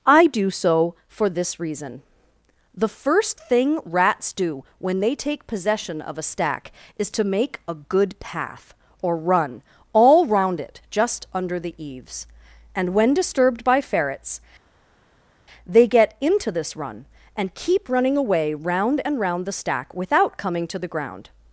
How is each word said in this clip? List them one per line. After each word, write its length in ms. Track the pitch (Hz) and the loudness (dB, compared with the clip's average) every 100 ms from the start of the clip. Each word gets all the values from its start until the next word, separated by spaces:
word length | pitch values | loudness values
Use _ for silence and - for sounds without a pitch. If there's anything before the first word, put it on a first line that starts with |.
I 200 | - 302 | 8 8
do 240 | 339 233 196 | 6 2 -2
so 460 | - 180 165 170 - _ | 0 2 4 2 -2 _
for 220 | - 208 | -2 -2
this 300 | 170 175 - | 0 -6 -6
reason. 420 | 170 139 139 120 _ _ _ _ _ _ _ | -8 -8 -10 -14 _ _ _ _ _ _ _
The 120 | 185 214 | -4 -4
first 540 | - 269 349 427 - | -2 0 2 0 -8
thing 420 | - 240 269 311 | 0 2 2 -2
rats 480 | 175 175 190 - - | -2 2 2 2 -10
do 300 | - 175 135 - _ | -4 -4 -4 -12 _
when 220 | 185 190 | -4 0
they 140 | 208 | -2
take 320 | 277 285 294 - | -2 -6 -6 -8
possession 540 | 208 180 214 - 156 | -4 -2 -2 -4 -10
of 180 | - 147 | -8 -10
a 40 | |
stack 480 | - - 160 131 - - - - | -10 -4 -4 -4 -10 -20 -20 -8
is 140 | 202 | -6
to 140 | - | -2
make 340 | 202 190 277 - - | 0 0 -2 -6 -12
a 80 | |
good 440 | 160 147 185 196 - | -12 -2 0 0 -2
path, 540 | - 165 135 - _ - _ _ | -10 -8 -8 -12 _ -20 _ _
or 160 | 180 165 | -4 -2
run, 460 | 160 180 147 120 _ _ _ | 2 2 2 -6 _ _ _
all 340 | 220 240 320 285 | 6 8 8 6
round 340 | 208 190 175 | 2 2 -2
it 200 | - - _ | -8 -14 _
just 360 | 208 240 - - | -2 -2 -2 -8
under 240 | 185 180 180 | -6 -4 -6
the 160 | 170 165 | -8 -10
eaves; 520 | 147 127 120 - - - - - - 190 | -12 -14 -14 -16 -18 -20 -20 -20 -10 -4
and 180 | 180 | 0
when 180 | 196 226 | 2 4
disturbed 520 | 285 359 - 254 233 | 2 0 2 2 2
by 160 | - 262 | 0 0
ferrets, 580 | - 185 143 135 - - _ - _ _ _ _ _ _ _ _ _ - - | 0 -2 -2 -6 -12 -16 _ -20 _ _ _ _ _ _ _ _ _ -20 2
they 200 | 196 240 | 4 6
get 300 | 240 214 _ | 4 2 _
into 300 | 285 392 247 | 0 0 0
this 240 | 170 151 | -4 -6
run 300 | 156 139 107 139 - - - | -10 -10 -10 -18 -20 -14 -8
and 160 | 190 | -8
keep 340 | - - 370 - | -6 -2 -2 0
running 300 | 254 262 285 | 0 0 0
away 380 | 247 170 151 | 0 0 0
round 480 | 151 165 180 214 294 | -4 -2 0 0 0
and 140 | 294 285 | -2 -2
round 260 | 190 175 | -2 -2
the 80 | 185 | -6
stack 400 | 196 - 131 135 | -6 -4 -4 -6
without 460 | 180 185 240 392 - | -8 0 2 2 -2
coming 280 | 202 175 170 | -4 -4 -4
to 100 | 190 | -6
the 80 | 175 | -6
ground. 420 | 160 135 92 - _ _ | -6 -8 -12 -20 _ _